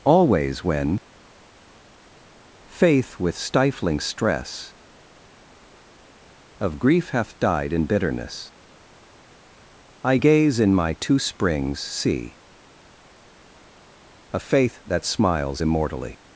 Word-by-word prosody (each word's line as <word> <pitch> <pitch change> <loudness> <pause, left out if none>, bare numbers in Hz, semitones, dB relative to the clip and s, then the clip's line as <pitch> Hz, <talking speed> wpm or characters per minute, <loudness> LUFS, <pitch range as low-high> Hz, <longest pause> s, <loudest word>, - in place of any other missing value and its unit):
Always 140 - +4
when 75 -5 -1 1.7
Faith 145 -12 +2
with 85 -3 -2
stifling 100 - 0
stress - - -3 1.9
Of 75 - -4
grief 170 +7 +3
hath 110 -5 -4
died 70 -1 0
in 85 -1 0
bitterness, 80 -11 -3 1.5
I 130 +1 +3
gaze 150 -2 +5
in 100 -3 +5
my 85 -4 +1
two 135 - +1
springs 75 - -2
see - - -3 1.9
A - - -3
Faith 130 -4 +1
that - - -2
smiles 75 -4 0
immortally. 80 -2 -2
90 Hz, 90 wpm, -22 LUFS, -, 1.9 s, gaze